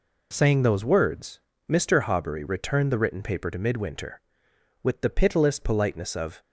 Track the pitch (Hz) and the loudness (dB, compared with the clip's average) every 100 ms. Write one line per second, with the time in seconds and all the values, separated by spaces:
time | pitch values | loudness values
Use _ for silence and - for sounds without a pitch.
0 | _ _ _ - 143 139 123 98 113 190 | _ _ _ 2 4 4 4 2 2 2
1 | 101 - - - _ _ - 160 - 165 | 2 -2 -14 -20 _ _ -2 -2 2 2
2 | 113 92 76 76 73 95 - 139 139 117 | 2 -2 -2 -6 -4 -6 -2 0 0 0
3 | 110 90 101 90 90 87 110 120 92 71 | -2 -4 -6 -4 -4 -4 -4 -4 -6 -8
4 | 71 - _ _ _ _ _ _ 131 - | -12 -14 _ _ _ _ _ _ -4 -2
5 | 117 - 196 170 147 - 110 107 104 - | 0 2 4 4 2 0 -2 0 0 -4
6 | 87 90 80 - _ | -8 -6 -8 -10 _